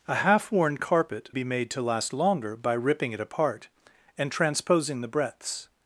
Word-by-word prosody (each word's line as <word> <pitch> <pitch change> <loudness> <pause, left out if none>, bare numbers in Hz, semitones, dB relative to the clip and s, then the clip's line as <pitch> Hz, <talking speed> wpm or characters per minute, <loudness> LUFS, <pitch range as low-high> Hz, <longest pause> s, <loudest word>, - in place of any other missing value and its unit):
A - - -1
half 205 +4 +4
worn 160 -8 +3
carpet 165 -9 0
be 130 0 -4
made 125 -2 -2
to 130 - -4
last 115 -1 -1
longer 145 - 0
by 120 +1 -1
ripping 135 +1 0
it 105 - -7
apart, 105 - -2 0.5
and 140 -2 -2
transposing 150 -4 +2
the 120 - -7
breadths. 150 +5 -4
135 Hz, 175 wpm, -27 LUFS, 120-160 Hz, 0.5 s, half